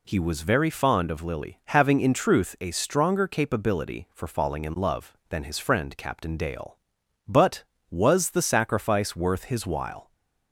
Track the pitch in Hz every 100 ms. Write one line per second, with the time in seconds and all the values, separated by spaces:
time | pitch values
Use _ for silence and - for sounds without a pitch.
0 | - 104 85 76 82 123 160 - 135 104
1 | 82 78 85 80 - - - 151 139 139
2 | 131 127 - 151 90 - 92 - - 143
3 | 165 196 196 - 147 117 110 90 64 60
4 | - - 87 - 71 73 78 82 92 64
5 | - _ _ 82 71 76 - 117 69 -
6 | - - 80 80 78 62 50 _ _ _
7 | _ _ - 113 185 - _ _ _ 85
8 | 113 185 170 180 - 117 110 110 - 104
9 | 104 85 90 92 - 120 98 73 60 50
10 | - _ _ _ _